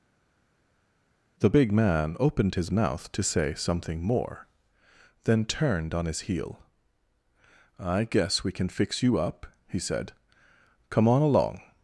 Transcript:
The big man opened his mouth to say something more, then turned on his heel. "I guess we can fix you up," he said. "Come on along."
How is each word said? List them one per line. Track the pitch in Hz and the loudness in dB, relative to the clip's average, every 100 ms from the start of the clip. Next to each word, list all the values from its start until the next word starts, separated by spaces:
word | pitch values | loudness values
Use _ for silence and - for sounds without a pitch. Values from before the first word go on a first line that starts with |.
| _ _ _ _ _ _ _ _ _ _ _ _ _ _ | _ _ _ _ _ _ _ _ _ _ _ _ _ _
The | 107 | 4
big | 147 120 | 6 4
man | 104 110 80 78 82 | 4 4 2 0 0
opened | 143 - 98 | 0 2 0
his | 92 85 | 0 -2
mouth | 92 92 65 - | 0 0 -2 -8
to | - | -4
say | 95 - 71 | -2 0 -2
something | 73 - 87 - 82 | -2 -2 -2 -4 -4
more, | 90 120 - - - _ _ _ _ _ - _ | -2 -2 -4 -10 -20 _ _ _ _ _ -20 _
then | - 113 | 0 2
turned | 110 - 156 90 80 | 0 -2 0 0 -2
on | 85 | -4
his | 85 80 - | -4 -6 -4
heel. | 82 - - _ _ _ _ _ _ _ _ _ _ _ - | -4 -6 -12 _ _ _ _ _ _ _ _ _ _ _ -10
"I | 90 92 | -2 -2
guess | 113 113 85 - | 2 2 2 -2
we | 95 | -4
can | - 92 | -2 -4
fix | - 104 - | 0 -2 2
you | 123 98 | 2 2
up," | 95 - - _ _ | -2 -6 -20 _ _
he | 92 | -8
said. | - 65 - _ _ _ _ _ _ _ _ | -4 -6 -6 _ _ _ _ _ _ _ _
"Come | - 110 | 2 4
on | 131 | 4
along." | 151 110 57 - - _ | 4 4 2 -4 -20 _